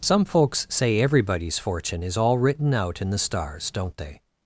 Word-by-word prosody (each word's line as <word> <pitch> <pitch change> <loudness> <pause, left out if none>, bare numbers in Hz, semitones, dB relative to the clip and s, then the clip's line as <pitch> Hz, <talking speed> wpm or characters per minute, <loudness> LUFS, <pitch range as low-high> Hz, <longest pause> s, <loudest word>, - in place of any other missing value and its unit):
Some 195 +1 +4
folks 160 -6 +2
say 115 -5 +2
everybody's 100 - +1
fortune 85 - -5
is 90 +2 -5
all 115 +3 +3
written 140 +2 +1
out 100 -6 -3
in 95 - -4
the 100 - -2
stars, - - -2
don't 90 -1 -7
they?" 75 -1 -13
110 Hz, 190 wpm, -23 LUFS, 90-140 Hz, -, Some